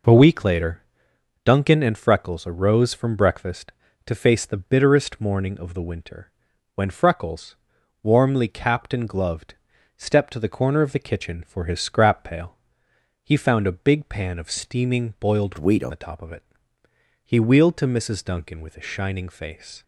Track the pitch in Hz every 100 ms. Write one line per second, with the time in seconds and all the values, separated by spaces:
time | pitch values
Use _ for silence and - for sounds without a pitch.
0 | - 117 151 - 101 85 82 82 _ _
1 | _ _ _ _ - 139 139 156 127 104
2 | - 101 - 82 92 85 98 113 120 -
3 | 117 104 95 - 92 - - _ _ _
4 | - 113 123 113 - 104 - 131 139 143
5 | - - 107 98 95 98 85 90 85 85
6 | - 80 - _ _ _ _ - 98 -
7 | 175 - 85 80 - _ _ _ _ _
8 | 107 117 135 135 113 - 123 120 - 123
9 | 113 92 92 80 - _ _ _ _ _
10 | - 147 - 120 107 - 131 147 147 135
11 | - 101 - 85 - - 85 87 - -
12 | 107 - - 82 82 _ _ _ _ _
13 | _ _ _ 147 - 113 98 90 139 151
14 | - 104 92 87 82 - - 123 123 123
15 | 120 - 104 104 98 85 80 107 64 76
16 | - 78 82 85 _ _ _ _ _ _
17 | _ _ _ 120 113 139 170 - 135 120
18 | - 104 - 87 - 80 80 - - -
19 | 95 95 90 - 78 80 - -